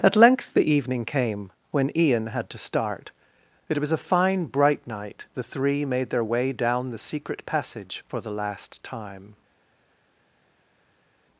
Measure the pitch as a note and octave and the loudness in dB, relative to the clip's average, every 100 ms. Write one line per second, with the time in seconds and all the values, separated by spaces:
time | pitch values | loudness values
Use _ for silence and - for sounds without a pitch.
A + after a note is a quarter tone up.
0 | - G#3+ A#3 B3+ - - - D3 B2 B2+ | 6 8 8 6 2 2 4 2 2 -2
1 | A#2 C#3+ A#2+ G#2 F#2+ _ _ D3 C3+ D#3+ | 0 0 0 -2 -8 _ _ 0 0 2
2 | E3 A#2+ A2 A2+ G#2 A#2 - C#3+ A2 F#2+ | 2 2 0 -6 -6 -12 -4 -2 -2 -6
3 | - _ _ _ _ _ _ D3 C#3+ D#3+ | -12 _ _ _ _ _ _ -2 0 -2
4 | - F3+ F#3 F#3+ D3 C3+ C#3+ D3 - G#2+ | 2 2 4 0 -2 4 4 2 -4 -8
5 | G#2 - - - - C#3 C#3 C#3+ C#3+ B2+ | -8 -12 -12 -10 -8 -2 0 0 -2 -2
6 | B2 B2 A2 A#2 C3 A#2+ A#2+ B2 B2+ A#2 | 0 -2 0 0 -2 0 0 0 -4 -8
7 | - D3+ - - - D3+ - A2+ F#2 - | -8 -8 -6 -10 -2 -4 -4 -12 -12 -14
8 | _ B2 G#2+ G#2 G#2 G2 - - - A#2+ | _ -8 -6 -4 -4 -6 -14 -16 -12 -10
9 | G#2 G2 G2+ G#2+ _ _ _ _ _ _ | -10 -14 -18 -20 _ _ _ _ _ _
10 | _ _ _ _ _ _ _ _ _ _ | _ _ _ _ _ _ _ _ _ _
11 | _ _ _ | _ _ _